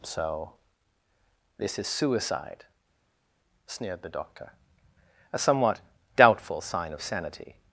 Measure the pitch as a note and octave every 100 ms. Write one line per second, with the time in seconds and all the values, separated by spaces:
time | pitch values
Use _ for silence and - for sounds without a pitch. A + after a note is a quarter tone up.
0 | - - D#2+ D#2 D#2 - _ _ _ _
1 | _ _ _ _ _ - G2 - G2+ -
2 | D3 A#2 - C#2 C#2+ - - _ _ _
3 | _ _ _ _ _ _ - - G#2+ F2
4 | E2+ D2 - - - - _ _ _ _
5 | _ _ - - - C#3 A#2 F#2+ - _
6 | _ - A#2+ G2+ - D#2 - F2+ E2 D2+
7 | - G2 D#2+ - - - _